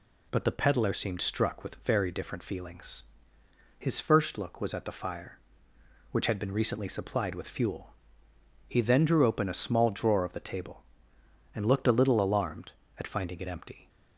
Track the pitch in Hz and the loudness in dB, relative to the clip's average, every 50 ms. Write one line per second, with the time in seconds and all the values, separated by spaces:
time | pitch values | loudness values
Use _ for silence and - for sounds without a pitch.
0 | _ _ _ _ _ - - 127 - 120 - - - 143 143 131 110 98 95 - | _ _ _ _ _ -4 -4 0 0 0 -2 2 2 2 2 4 2 0 0 -2
1 | - 101 90 87 - - - - 113 87 - - - - - - - - 113 104 | -4 -6 -4 -4 -4 -4 0 0 0 0 0 -6 -12 -12 -12 -4 0 0 2 2
2 | 95 90 87 95 95 - - 90 - - 101 90 90 87 87 87 - - - - | 0 0 -2 -6 -6 -6 -8 -10 -6 -6 -6 -6 -6 -10 -14 -14 -14 -14 -14 -14
3 | - - - - - - _ _ _ _ _ _ - _ _ _ - 135 - - | -16 -20 -20 -20 -20 -20 _ _ _ _ _ _ -20 _ _ _ -4 -4 -4 -4
4 | - - 156 156 151 - - - 95 85 - - 101 95 - 92 - 90 - - | 2 4 4 4 4 2 -6 -6 -8 -8 -6 -6 -4 -4 -4 -4 -6 -8 -10 -6
5 | - 92 90 87 87 - - _ _ _ - - - _ _ - - - - - | -8 -6 -6 -8 -12 -14 -18 _ _ _ -20 -20 -20 _ _ -20 -20 -20 -20 -20
6 | - - - 117 - - 110 98 104 98 98 107 110 - - - 104 92 - - | -20 -4 -2 0 0 0 0 -2 -2 -2 0 0 0 0 -2 -4 -6 -6 -6 -8
7 | - - - 127 107 92 90 87 - - - - 120 104 85 - - - - _ | -8 -4 -4 -4 -4 -2 -6 -8 -10 -10 -4 -2 -2 -2 -2 -6 -12 -18 -20 _
8 | _ - - - - - _ - _ _ _ - - - - 123 110 110 123 139 | _ -20 -20 -20 -20 -20 _ -20 _ _ _ -20 -20 -2 -2 0 4 4 4 4
9 | 160 156 165 160 135 113 104 - 104 95 87 - - - 117 113 117 117 98 - | 6 4 6 6 6 4 4 2 -2 -2 -2 -4 -2 0 4 4 4 4 2 2
10 | - 113 107 98 90 90 - - - - - 92 90 - - - _ - - _ | 2 2 4 4 2 -2 -4 -8 -8 -6 -6 -6 -8 -8 -14 -16 _ -20 -20 _
11 | - _ _ - _ - - _ _ - - 110 101 110 131 - - 131 113 117 | -20 _ _ -20 _ -20 -20 _ _ -12 -6 -2 2 2 2 4 4 4 4 6
12 | 131 135 123 107 101 98 104 104 92 80 78 - 95 - - _ _ _ _ - | 6 6 6 4 4 4 2 2 0 0 -6 -10 -14 -16 -20 _ _ _ _ -12
13 | - - - 104 95 85 92 85 95 92 87 82 - - - - - _ _ _ | -12 -6 -4 -4 -4 -4 -6 -8 -6 -8 -8 -8 -10 -14 -16 -16 -18 _ _ _
14 | _ _ _ | _ _ _